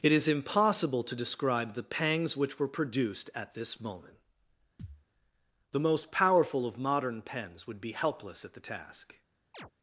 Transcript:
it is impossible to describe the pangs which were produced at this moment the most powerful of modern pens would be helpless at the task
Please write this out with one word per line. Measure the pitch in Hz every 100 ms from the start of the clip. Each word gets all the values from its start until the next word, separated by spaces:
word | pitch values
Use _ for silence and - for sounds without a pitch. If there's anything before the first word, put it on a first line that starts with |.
it | 151
is | 151 151
impossible | 147 135 202 214 202 151 127
to | 117
describe | 123 120 - 135 120 117
the | 110
pangs | 113 - 156 160 160
which | 135 139 -
were | 139
produced | 151 143 120 117 95 -
at | 120 104
this | 113 113 -
moment | 110 90 87 - _ _ _ _ _ - - - _ _ _ _ _ _ _
the | 139
most | 160 156 -
powerful | - 185 180 147 139 120
of | 110
modern | 135 143 127 113
pens | - 127 98 87 -
would | 104
be | 113
helpless | 104 160 - 101 -
at | 95
the | -
task | - 101 76 - - - _ _ _ - - _